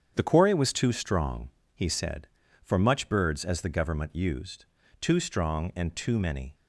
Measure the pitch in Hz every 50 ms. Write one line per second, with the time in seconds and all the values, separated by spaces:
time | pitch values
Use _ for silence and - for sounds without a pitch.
0 | _ _ _ - - - - 160 185 202 202 156 139 - - - - 123 113 -
1 | - - 104 85 76 67 60 58 58 62 _ _ _ _ _ - - 85 - -
2 | - 78 73 73 - _ _ _ _ _ _ _ _ - 110 90 95 120 139 -
3 | - _ 107 104 92 80 76 71 - 90 90 - - 92 78 87 80 80 78 73
4 | 76 73 - 80 92 92 69 64 - - - - - _ _ _ _ _ _ _
5 | - - 165 175 - - - 98 85 80 78 76 80 92 - 87 87 82 - -
6 | - - 117 110 92 85 71 67 65 69 - _ _